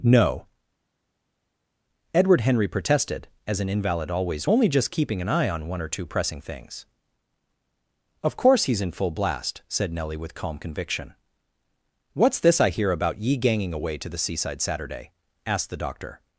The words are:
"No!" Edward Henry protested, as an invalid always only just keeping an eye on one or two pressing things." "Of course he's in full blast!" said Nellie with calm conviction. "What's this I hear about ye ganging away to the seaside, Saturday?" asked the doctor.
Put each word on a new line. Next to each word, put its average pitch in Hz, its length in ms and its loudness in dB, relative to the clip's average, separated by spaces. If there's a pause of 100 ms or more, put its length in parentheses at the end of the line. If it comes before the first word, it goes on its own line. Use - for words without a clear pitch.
"No!" 113 440 4 (1700)
Edward 180 280 6
Henry 113 260 4
protested, 92 600 -2 (180)
as 101 140 -2
an 95 80 -2
invalid 90 420 0
always 87 400 -2
only 226 200 4
just 139 200 2
keeping 113 320 -2
an 90 80 -2
eye 135 220 0
on 80 160 -4
one 87 160 -4
or 80 60 -6
two 85 180 -6
pressing 78 340 -4
things." - 460 -14 (1400)
"Of 160 120 0
course 254 280 6
he's 107 180 0
in 92 100 0
full 90 200 -2
blast!" 80 580 -4
said 87 240 -2
Nellie 80 240 -4
with 80 160 -8
calm 80 240 -6
conviction. 78 560 -8 (1000)
"What's 233 240 2
this 165 200 4
I 107 120 4
hear 101 200 0
about 85 300 -2
ye 131 160 0
ganging 110 380 0
away 78 240 -4
to - 100 -8
the 73 80 -8
seaside, 76 460 -4
Saturday?" 71 480 -6 (340)
asked 104 240 -4
the - 80 -8
doctor. 67 440 -8 (180)